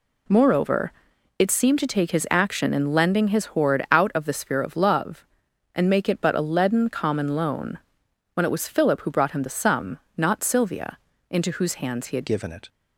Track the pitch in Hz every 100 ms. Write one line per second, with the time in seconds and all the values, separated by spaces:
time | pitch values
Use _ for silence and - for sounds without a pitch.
0 | _ _ _ 202 269 151 151 - - _
1 | _ _ _ _ 190 - 247 285 269 208
2 | 170 165 - 175 196 - 139 143 143 156
3 | 170 202 214 214 - - 143 135 - 156
4 | 208 160 151 139 - 135 147 - 196 160
5 | - - _ _ _ _ _ - 185 196
6 | 196 185 160 - 151 170 196 226 233 -
7 | 156 147 143 147 160 131 - - _ _
8 | _ _ _ - 170 165 - - 285 147
9 | - 151 143 143 131 - 220 135 92 147
10 | _ - 165 214 - 247 214 - - -
11 | _ _ _ 180 175 - 175 - 131 120
12 | - 127 120 107 95 85 - _ _